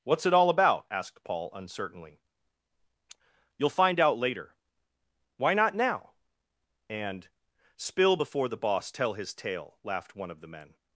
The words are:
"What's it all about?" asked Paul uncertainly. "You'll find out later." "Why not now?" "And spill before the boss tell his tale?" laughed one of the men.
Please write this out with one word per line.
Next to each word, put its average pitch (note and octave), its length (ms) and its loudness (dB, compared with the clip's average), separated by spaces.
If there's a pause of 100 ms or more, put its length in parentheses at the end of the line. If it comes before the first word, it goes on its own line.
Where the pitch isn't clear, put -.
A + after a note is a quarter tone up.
"What's D#3 220 0
it F3+ 80 6
all F3+ 160 8
about?" E3 420 4
asked F#2+ 320 -6
Paul E2+ 300 -6
uncertainly. F2 640 -10 (1400)
"You'll C#3+ 120 0
find F#3 300 2
out D3 180 4
later." A#2+ 380 -4 (840)
"Why C#3+ 160 2
not G#3 220 2
now?" A3+ 360 -2 (760)
"And G#2 400 -8 (480)
spill F#3 400 2
before C#3+ 340 -2
the A2 80 -6
boss G2+ 340 -2
tell A#2 240 -2
his G2 220 -10
tale?" F2+ 480 -8
laughed F#2+ 320 -8
one F#2+ 160 -10
of D#2 100 -14
the E2 60 -18
men. D#2 300 -18 (180)